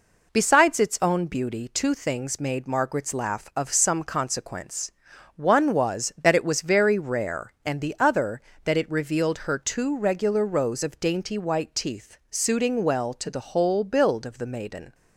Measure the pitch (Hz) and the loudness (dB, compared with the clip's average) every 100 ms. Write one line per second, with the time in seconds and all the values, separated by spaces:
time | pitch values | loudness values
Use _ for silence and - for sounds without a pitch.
0 | _ _ _ 226 - 277 330 - 208 - | _ _ _ 0 6 6 6 4 0 2
1 | 180 180 170 131 123 113 123 - 277 277 | 0 0 -2 -4 -4 -6 -8 -2 -2 0
2 | - 127 135 - 139 131 131 131 131 143 | -2 -4 -6 -4 -4 -4 -2 0 0 -2
3 | - 131 113 104 - - 139 - - 165 | -4 -4 -4 -4 -6 -6 -2 2 2 0
4 | 156 156 127 - - 92 - - - _ | -2 -4 -2 -6 -8 -12 -10 -10 -10 _
5 | _ - - - 151 247 302 175 120 101 | _ -20 -20 -4 2 4 4 2 0 -2
6 | - - 165 170 165 156 160 196 208 208 | -6 2 4 4 2 -4 2 4 4 2
7 | 139 123 98 82 - _ 151 143 147 - | 0 -2 -2 -4 -8 _ -6 -4 -6 2
8 | 277 214 110 117 _ - - 156 - 156 | 2 2 -2 -6 _ -6 0 0 0 -4
9 | 147 156 160 160 - 139 - - 262 285 | -2 0 0 -2 -4 -4 -4 -4 -2 0
10 | 202 185 208 208 208 170 127 120 156 - | 0 0 0 0 0 0 0 -2 -6 -2
11 | 165 175 185 214 170 160 - - 147 104 | -2 -2 -4 -6 -2 -2 -2 -6 -6 -8
12 | - - _ - - 226 247 247 165 131 | -12 -20 _ -4 0 2 2 2 2 2
13 | 120 127 143 139 - 170 175 190 202 269 | 0 -4 -8 -8 -4 0 2 2 2 4
14 | 254 117 120 - 123 123 104 90 85 _ | 4 2 -6 -8 -8 -6 -8 -10 -14 _
15 | _ | _